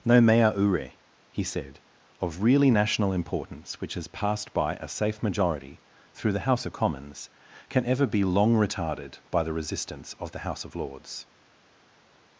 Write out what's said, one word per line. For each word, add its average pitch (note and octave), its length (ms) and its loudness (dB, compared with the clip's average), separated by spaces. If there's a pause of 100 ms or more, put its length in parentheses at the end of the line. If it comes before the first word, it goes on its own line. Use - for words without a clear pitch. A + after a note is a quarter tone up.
No A#2+ 160 8
mea A2+ 360 8
ure, F#2+ 380 0 (360)
he G2+ 140 -4
said, C#2+ 360 -8 (400)
of E2+ 220 -4
really C3+ 300 4
national G#2+ 420 2
importance E2 720 -6
which - 140 -8
has E2 120 -6
passed - 460 -4
by D#2+ 220 0
a E2 120 -12
safe G#2+ 340 -4
majority E2 600 -2 (320)
through G#2+ 200 0
the F#2+ 80 -2
House B2 240 0
of F2 80 -6
Commons D2 560 -4 (400)
can A#2+ 160 0
ever B2+ 220 0
be G#2 160 0
long G2+ 320 4
retarded D#2+ 640 -2 (100)
by E2+ 140 0
the D#2+ 100 -4
resistance D#2 680 -8
of E2 120 -10
the D#2 80 -12
House F2 240 -8
of - 120 -14
Lords. C#2 520 -10 (1120)